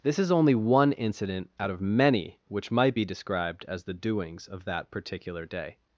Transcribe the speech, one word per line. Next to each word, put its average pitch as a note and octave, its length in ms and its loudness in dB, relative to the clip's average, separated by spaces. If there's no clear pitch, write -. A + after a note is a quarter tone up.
This D3+ 140 0
is F#3 140 2
only D#3 240 6
one B2+ 380 4
incident F#2+ 640 -4
out G2+ 100 -2
of F#2 100 -6
many G#2 680 2
which G2+ 240 -6
might B2 240 4
be A#2 100 0
described F2+ 640 -4
as F2+ 160 -8
the F#2+ 100 -8
doings F2+ 540 -6
of F#2 160 -14
that F2 280 -6
particular F2+ 540 -10
day. D#2+ 320 -10